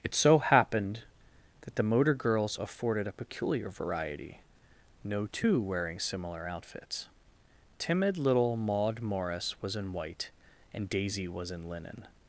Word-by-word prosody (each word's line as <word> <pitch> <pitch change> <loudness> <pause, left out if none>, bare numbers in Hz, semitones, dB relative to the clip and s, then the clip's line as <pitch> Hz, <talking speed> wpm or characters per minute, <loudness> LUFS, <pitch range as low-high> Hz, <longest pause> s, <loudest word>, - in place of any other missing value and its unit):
It - - -3
so 155 +1 +9
happened 110 -6 +5 0.6
that - - -14
the 120 - +2
motor 130 +8 +5
girls 110 -4 +1
afforded 105 0 -2
a 105 - -5
peculiar - - -4
variety, - - -5 0.6
no 105 +1 -3
two 215 - +3
wearing 90 -3 -3
similar 85 -2 -4
outfits. 85 -1 -8 0.7
Timid 190 +2 +1
little 125 -4 +4
Maud 110 +1 0
Morris 95 -5 -2
was 100 +1 -3
in 95 -3 -5
white, 90 - -6 0.4
and 100 -3 -6
Daisy 100 -1 -1
was 90 +1 -7
in 85 -1 -9
linen. 85 -1 -11
105 Hz, 135 wpm, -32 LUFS, 90-115 Hz, 0.7 s, so